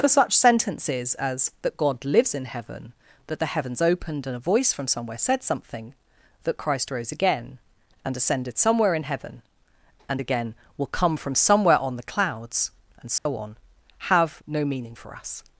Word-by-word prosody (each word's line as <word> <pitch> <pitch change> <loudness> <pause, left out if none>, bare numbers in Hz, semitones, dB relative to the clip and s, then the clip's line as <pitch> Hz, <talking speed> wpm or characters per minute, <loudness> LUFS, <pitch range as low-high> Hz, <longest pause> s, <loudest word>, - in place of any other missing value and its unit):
For 285 - +6
such 275 -2 +5
sentences 195 - +4
as 130 -1 -1
that - - -3
God 140 -4 -1
lives 235 - +4
in 135 -2 -5
heaven, 120 -1 -11 0.3
that 155 - -6
the 160 - 0
heavens 130 -5 -4
opened 170 -4 0
and 130 -2 -5
a 120 - -11
voice 230 +9 +4
from 140 - -7
somewhere 115 -3 -1
said 260 - +1
something, 115 0 -6 0.5
that - - -1
Christ 140 -4 -2
rose 120 -4 -5
again, 130 -9 -1 0.5
and 130 - -3
ascended 125 -1 -1
somewhere 220 -5 +4
in 155 - -3
heaven, 135 -1 -7 0.7
and 135 -1 -3
again 120 -4 -3 0.2
will 140 - -2
come 165 +2 0
from 140 -2 -6
somewhere 205 +6 +6
on 135 -2 -4
the 120 - -10
clouds, 120 - -1 0.3
and 120 - -14
so 140 +2 -1
on, 105 0 -10 0.5
have 170 -4 +2
no 150 0 -2
meaning 130 -5 -5
for 115 - -16
us. - - -10
135 Hz, 175 wpm, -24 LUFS, 125-170 Hz, 0.7 s, For